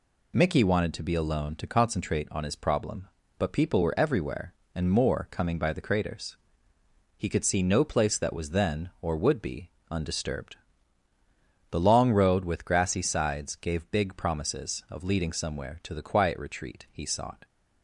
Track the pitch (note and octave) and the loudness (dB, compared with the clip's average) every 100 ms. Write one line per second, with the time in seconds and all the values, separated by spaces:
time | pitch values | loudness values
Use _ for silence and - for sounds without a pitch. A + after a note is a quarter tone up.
0 | _ _ _ A2+ F3+ D3+ F#2+ F2 E2+ - | _ _ _ 2 4 6 6 4 2 -2
1 | D#2+ E2 D#2 D#2 D2 D2+ - A#2 A#2 F#2 | -2 0 0 -2 -4 -6 -2 2 2 0
2 | - D#2 D2+ D#2 D2 - - D2 D2+ F#2 | -2 -4 -4 -6 -6 -4 -2 -2 -2 -10
3 | F#2+ _ _ _ F#2+ - D#3+ G#2 E2+ - | -14 _ _ _ -2 0 0 2 2 2
4 | D3+ A#2 C#2+ - F2 _ _ F2+ F2+ G2+ | 0 0 -2 -8 -12 _ _ -2 2 4
5 | B2+ D2+ - - F2 E2 D#2+ D2+ - G#2 | 4 2 -4 -4 -2 0 -2 -4 -2 -2
6 | - - - - _ _ _ _ _ _ | -2 -8 -14 -16 _ _ _ _ _ _
7 | _ _ G#2 G#2 - G2+ F#2 G#2 D3+ B2 | _ _ -2 0 0 2 4 4 4 2
8 | G#2+ - C#2+ E2 D2+ F2+ F#2+ D#2 E2+ _ | 2 2 -4 -4 -2 2 2 0 -8 _
9 | E2 D#2+ G#2+ C3+ - B1 - _ _ D#2+ | -4 2 2 0 -4 -10 -14 _ _ -6
10 | C#2+ - - C2 - - _ _ _ _ | -4 -6 -6 -8 -10 -20 _ _ _ _
11 | _ _ _ _ _ _ _ F2 F#2 A#2 | _ _ _ _ _ _ _ 2 6 6
12 | B2+ G2+ F#2+ F#2 F2+ E2+ - F2 F2 F#2+ | 6 6 6 4 0 -6 2 2 2 -2
13 | - E2+ D2+ D2 C#2+ - F2 E2+ D#2+ G#2+ | -2 -2 -2 -4 -8 -8 -4 -4 -2 -2
14 | G2 - F2+ D#2 - C2+ C2+ - _ D#2 | -2 -2 -4 -2 -4 -8 -8 -10 _ -8
15 | F2+ G2 E2 - D#2+ D2 C2+ D#2+ - D2+ | 0 0 0 -4 -6 -6 -8 -12 -10 -10
16 | - G#2+ F#2 - C#2 - A#1+ - - - | 0 2 2 0 -8 -10 -10 -12 -16 -12
17 | - - - - - _ _ _ | -8 -6 -8 -12 -20 _ _ _